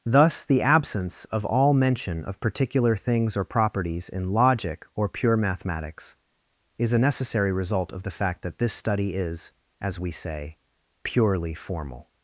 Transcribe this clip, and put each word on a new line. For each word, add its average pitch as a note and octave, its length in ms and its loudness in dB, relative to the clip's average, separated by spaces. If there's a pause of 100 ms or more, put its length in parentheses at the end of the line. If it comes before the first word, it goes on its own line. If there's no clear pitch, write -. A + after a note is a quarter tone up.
Thus C#3 380 6
the C3 200 2
absence A2+ 600 0
of G#2+ 200 -2
all C3+ 280 4
mention B2+ 500 0
of - 180 -8
particular A#2+ 560 2
things A2+ 400 0
or G2 80 0
properties F2 640 -2
in F#2 240 -4
logic A2 540 2 (100)
or G#2 140 -2
pure A#2 260 2
mathematics F2+ 800 -4 (640)
is A#2 160 0
a A#2 60 4
necessary A#2 540 2
result F#2 420 -2
of F#2+ 100 -8
the G2 80 -6
fact F#2 320 -4
that E2+ 160 -8
this A#2+ 160 0
study G2+ 400 -2
is, E2+ 380 -4 (280)
as F#2 180 -4
we F2+ 120 -4
say," D2+ 460 -6 (480)
purely F#2 500 2
formal." D2+ 540 -8 (140)